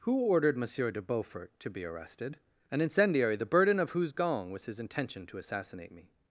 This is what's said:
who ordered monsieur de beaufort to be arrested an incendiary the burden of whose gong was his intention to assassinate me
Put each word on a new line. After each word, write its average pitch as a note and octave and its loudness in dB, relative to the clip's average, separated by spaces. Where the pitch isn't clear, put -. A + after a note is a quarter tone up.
who B3+ 2
ordered D#3+ 4
monsieur A#2+ -2
de G2+ -6
beaufort F#2+ -4
to - -8
be F#2 -8
arrested E2+ -10
an C#3 -2
incendiary D#3 4
the G#2+ -2
burden F#3+ 4
of E3 0
whose E3+ -2
gong B2+ -2
was F#2+ -10
his A2 -8
intention A2+ -6
to G2 -12
assassinate F#2 -8
me F2 -20